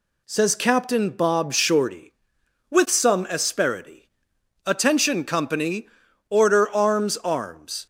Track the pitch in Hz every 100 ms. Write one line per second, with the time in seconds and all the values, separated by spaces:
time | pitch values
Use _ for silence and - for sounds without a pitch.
0 | _ _ - - 208 - 226 254 247 240
1 | 196 131 170 165 156 135 - 160 123 87
2 | - _ _ _ _ _ _ 339 330 -
3 | 240 190 190 165 - - 156 104 - 73
4 | _ _ _ _ _ _ - 190 254 302
5 | - 220 131 165 147 156 156 196 - _
6 | _ _ _ 208 214 208 208 208 208 214
7 | 208 - 180 151 98 82 76 -